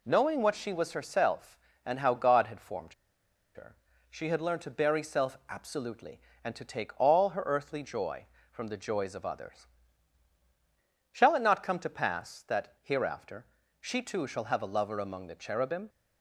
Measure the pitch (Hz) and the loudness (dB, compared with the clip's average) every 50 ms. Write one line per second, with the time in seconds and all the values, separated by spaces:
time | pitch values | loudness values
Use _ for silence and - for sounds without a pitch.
0 | _ 117 151 202 262 311 320 277 220 214 - - - 208 185 165 165 160 - 156 | _ 4 4 4 4 4 2 4 2 2 2 2 -6 -6 -2 -2 -2 -2 -2 -8
1 | 127 - - 196 165 107 82 - - - - _ _ _ _ _ _ - 123 135 | -8 -2 2 2 4 4 2 0 -8 -20 -20 _ _ _ _ _ _ -6 -4 2
2 | 139 131 123 117 120 123 123 120 113 110 110 90 - - 101 90 78 80 - _ | 2 2 2 4 6 6 8 6 6 2 -6 -16 -12 -10 -10 -10 -10 -12 -20 _
3 | _ _ _ _ _ _ _ _ _ _ _ - - - - _ _ _ _ _ | _ _ _ _ _ _ _ _ _ _ _ -20 -20 -20 -20 _ _ _ _ _
4 | _ _ - - 160 156 165 151 156 170 170 156 - 151 120 - 151 147 156 156 | _ _ -10 -6 -2 0 0 0 0 -2 -2 -2 -6 -10 -2 2 2 4 4 2
5 | 151 - - 147 135 131 - - _ - - - - - - 151 123 117 107 - | -2 -2 0 0 0 0 -4 -12 _ -14 -14 -14 -12 -8 -8 -6 -6 -6 -8 -10
6 | - 78 - - _ _ _ _ _ 117 110 - - - - 127 107 - - - | -14 -18 -18 -18 _ _ _ _ _ -10 -8 -8 -14 -8 -6 -6 -6 -6 -2 4
7 | 127 143 160 180 196 196 156 190 - - 143 143 139 - - 147 139 - - 113 | 6 6 6 6 4 2 0 -4 -2 0 -2 -2 -2 -4 -10 -10 -10 -6 -4 -4
8 | 95 80 69 64 - _ _ _ _ _ _ - 117 107 107 98 - - 110 104 | -2 -2 -4 -8 -12 _ _ _ _ _ _ -10 -8 -8 -8 -8 -4 -2 -2 0
9 | 98 95 95 92 92 92 76 - - - - - - _ _ _ _ _ _ _ | -2 -2 -6 -6 -6 -6 -6 -6 -10 -16 -16 -20 -20 _ _ _ _ _ _ _
10 | _ _ _ _ _ _ _ _ _ _ _ _ _ _ _ _ _ _ _ _ | _ _ _ _ _ _ _ _ _ _ _ _ _ _ _ _ _ _ _ _
11 | _ _ _ - 240 285 339 277 233 214 190 - - - 185 170 - 151 - - | _ _ _ 6 6 6 8 6 4 4 4 4 2 -4 -4 -2 -4 -8 -4 -2
12 | 139 101 87 90 104 - - - - - 117 104 - - _ _ _ - 139 135 | -2 -2 -2 -4 -8 -10 -18 -20 -6 -2 -2 -2 -2 -4 _ _ _ -2 0 0
13 | 110 82 73 - - - 101 107 - _ _ _ _ _ _ _ - - - 254 | 0 -2 -4 -8 -12 -16 -16 -16 -16 _ _ _ _ _ _ _ -10 -4 -4 -4
14 | 247 - - 190 143 120 - 131 110 107 131 107 107 98 101 107 104 101 107 104 | -4 -2 -4 -4 -4 -2 -4 -6 -2 0 -2 -2 -2 0 0 0 0 0 -2 -4
15 | 101 98 95 92 92 85 85 _ - - 104 113 131 135 165 180 208 214 _ _ | -4 -6 -8 -10 -10 -14 -14 _ -8 -6 -2 -2 -2 -2 -2 -8 -8 -12 _ _
16 | _ _ _ _ | _ _ _ _